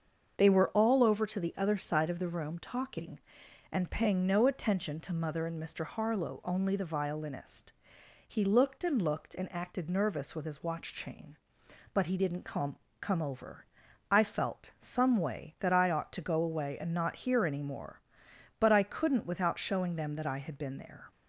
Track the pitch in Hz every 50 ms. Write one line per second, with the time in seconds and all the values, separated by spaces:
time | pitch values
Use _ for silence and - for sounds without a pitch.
0 | _ _ _ _ _ _ _ - 196 202 190 190 175 - - 208 214 226 262 269
1 | 240 220 208 202 220 202 - 185 170 170 - - 196 202 208 196 - - 175 156
2 | 160 160 175 170 180 175 170 170 151 151 170 170 - - - 247 262 - - -
3 | 165 165 143 151 _ - - - - - - - _ - - 185 180 - - -
4 | 226 214 190 185 185 185 196 208 233 269 269 - - 220 196 185 - - 147 160
5 | - - 170 165 165 160 156 165 165 165 165 160 156 - - - 156 - - -
6 | 220 226 226 202 170 135 135 - - - 180 185 190 196 190 190 190 156 160 147
7 | 147 147 151 156 156 151 135 101 - - - - - - _ _ _ - - -
8 | - - - - _ _ - 214 202 196 202 233 269 269 - _ - 349 302 233
9 | 175 156 151 - - _ - - 185 - - 175 175 - - 185 160 151 175 190
10 | 208 214 175 151 139 - - 165 143 156 147 - - 165 135 135 - - - -
11 | - 143 - - - 143 151 _ _ _ _ _ _ - - - - - _ 196
12 | 180 156 190 175 190 175 170 180 - - - 190 147 143 - _ _ _ _ _
13 | - - 196 170 156 143 131 - - - - - - _ _ _ - - - _
14 | _ _ 196 214 214 - - - 139 120 - _ - - _ _ - - - -
15 | 254 262 247 208 170 131 104 - - 156 - _ - 185 185 180 180 180 165 151
16 | - - - - 151 - 165 160 170 165 160 160 147 143 143 - - 170 165 175
17 | 165 170 - - - 247 254 240 196 156 143 143 143 143 135 110 - - - -
18 | _ _ _ - - - - - - - _ _ 220 220 214 208 196 - - -
19 | 311 320 277 226 - 165 175 - 185 170 - - - - 202 185 180 175 170 160
20 | 156 147 147 151 151 147 135 139 139 - 143 - 147 135 135 135 - - - -
21 | - - _ _ _